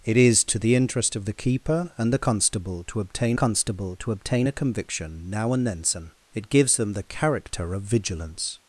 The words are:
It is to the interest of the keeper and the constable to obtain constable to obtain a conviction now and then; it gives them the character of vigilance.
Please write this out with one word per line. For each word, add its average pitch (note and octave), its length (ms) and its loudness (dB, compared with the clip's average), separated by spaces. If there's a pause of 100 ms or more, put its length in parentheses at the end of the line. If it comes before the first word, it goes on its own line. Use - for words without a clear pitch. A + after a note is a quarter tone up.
It A2+ 140 2
is B2 280 8
to - 120 -2
the A2 160 4
interest B2 420 2
of G2+ 100 -6
the G#2 80 -2
keeper D#3 600 -2
and A#2 160 0
the C3+ 60 2
constable F#2+ 680 0
to - 140 -6
obtain A#2 380 -2
constable G2+ 640 -2
to - 140 -6
obtain B2 360 0
a C#3 60 0
conviction F2+ 760 -4
now G#2+ 260 -2
and B2+ 120 0
then; F2+ 160 -2 (520)
it G#2 160 -8
gives C#3 260 6
them G#2 160 -2
the G2+ 100 -4
character G2 720 -4
of G2 80 -6
vigilance. F#2+ 760 -4 (100)